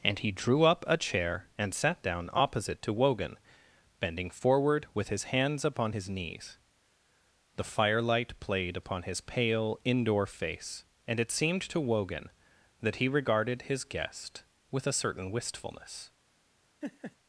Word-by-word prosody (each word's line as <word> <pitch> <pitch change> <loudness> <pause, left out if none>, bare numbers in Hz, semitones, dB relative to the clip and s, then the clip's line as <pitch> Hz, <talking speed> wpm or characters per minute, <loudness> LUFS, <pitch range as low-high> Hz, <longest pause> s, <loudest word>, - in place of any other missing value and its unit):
And 100 0 +3
he 110 - 0
drew 125 +10 +3
up 170 +2 +7
a 165 - +5
chair 90 - -1
and 105 -3 -1
sat 150 - +2
down 85 -1 -3
opposite - - +1
to 110 - -1
Wogan, 130 +4 +2 0.6
bending 90 +2 -3
forward 140 - +3
with 105 - -2
his 105 - -2
hands 135 +2 +1
upon 120 -8 0
his 105 -3 -6
knees. 95 -4 -8 1.0
The - - -4
firelight 115 +2 +2
played 95 -2 -2
upon 90 0 -6
his 90 -1 -4
pale, 110 +1 0
indoor 115 -5 +3
face, 100 - -6 0.2
and 115 0 -1
it 115 -1 +1
seemed 175 +5 +2
to 170 - -2
Wogan 110 -8 -2 0.5
that 110 -1 -1
he 130 0 +3
regarded 125 -3 +1
his 135 -1 -2
guest 140 - -7 0.3
with 135 0 -3
a 140 - +2
certain 95 -7 -1
wistfulness. 120 +1 -7
115 Hz, 145 wpm, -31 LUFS, 100-135 Hz, 1.0 s, up